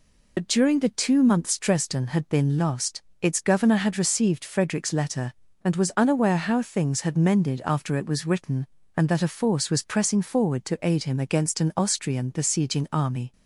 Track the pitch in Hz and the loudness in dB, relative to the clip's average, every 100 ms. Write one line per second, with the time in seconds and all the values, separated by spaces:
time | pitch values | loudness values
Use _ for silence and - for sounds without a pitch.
0 | _ _ _ - 175 226 269 294 254 - | _ _ _ -8 -2 2 4 2 0 -2
1 | - 277 254 190 - - - 175 - 135 | 2 4 6 4 0 -4 0 0 0 -4
2 | 123 156 156 147 143 143 165 123 - - | -2 -2 0 2 2 2 0 -2 -6 -8
3 | - - 180 - - 196 226 214 208 196 | -20 -2 -2 0 0 4 4 4 0 0
4 | 180 - 214 156 - - 180 151 - 156 | -2 0 0 0 -2 -2 -2 -2 -2 -2
5 | 147 135 123 - - _ 185 175 185 - | -2 -4 -6 -8 -20 _ -2 0 0 2
6 | 247 277 214 175 175 240 233 202 143 139 | 2 2 2 2 0 -2 -2 -2 -2 -2
7 | 170 160 170 202 156 131 - 151 - 143 | -2 2 4 4 2 -2 -2 -2 -2 -4
8 | - 143 156 180 - 131 135 - - - | -2 -4 -2 -4 -2 -6 -6 -14 -8 0
9 | 156 165 175 - 240 165 - 156 - 214 | 2 2 0 0 0 0 0 -4 -2 -2
10 | 208 208 180 254 196 131 - 165 175 165 | 0 -2 0 0 0 -2 -4 -4 0 0
11 | 143 135 135 156 156 - 156 - 202 - | 0 -4 0 0 0 0 -2 0 -2 -2
12 | - 131 127 160 143 - 143 147 147 156 | -4 -4 -4 -4 -2 -2 -2 -2 -2 -2
13 | 135 123 127 _ | -2 -4 -8 _